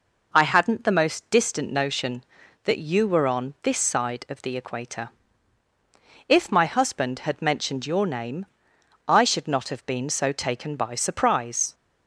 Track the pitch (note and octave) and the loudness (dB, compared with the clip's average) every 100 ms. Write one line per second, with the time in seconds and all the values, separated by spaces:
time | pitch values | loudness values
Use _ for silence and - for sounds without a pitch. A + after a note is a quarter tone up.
0 | _ _ _ D#3 D3+ F3+ F3 A3 - F3+ | _ _ _ 2 6 4 4 0 2 2
1 | D#3+ - _ A#3 A3+ - C#3+ C#3 C#3 - | 2 -2 _ 2 2 -4 -2 -2 -2 -2
2 | B2+ B2 _ _ - _ - - D3+ F#3+ | -4 -8 _ _ -20 _ -2 -2 0 2
3 | A3 F3 C3+ B2+ C3 - - C4 - C3 | 4 4 2 0 -4 -4 -2 0 0 0
4 | A#2+ A#2+ - C#3+ C3 B2+ - A#2+ A#2+ - | -2 -6 -10 -8 -6 -6 -6 -10 -8 -10
5 | A#2 _ _ _ _ _ _ _ _ _ | -10 _ _ _ _ _ _ _ _ _
6 | _ - - D#4+ - F#3+ D#3+ B3 B3+ - | _ -20 2 2 4 2 2 2 0 0
7 | B2+ B2+ D#3 D3 D#3 D3 - C3+ C3 F3+ | -4 -2 -6 -2 -2 -2 -4 -6 -2 -2
8 | G3+ B2 A#2 D3 G3 _ _ _ _ _ | -2 -4 -6 -8 -12 _ _ _ _ _
9 | - F3+ A#3+ - D3+ C#3 - C3 - B2+ | 4 4 4 0 -2 -2 -2 -8 -4 -4
10 | C#3 - C#3 C#3+ C3 B2 D3+ C#3+ A#2 A#2+ | -2 -2 -2 -2 -4 -4 -6 -6 -6 -2
11 | - - B3 D#3 A#2+ A#2+ - _ _ _ | -4 0 2 2 -2 -4 -4 _ _ _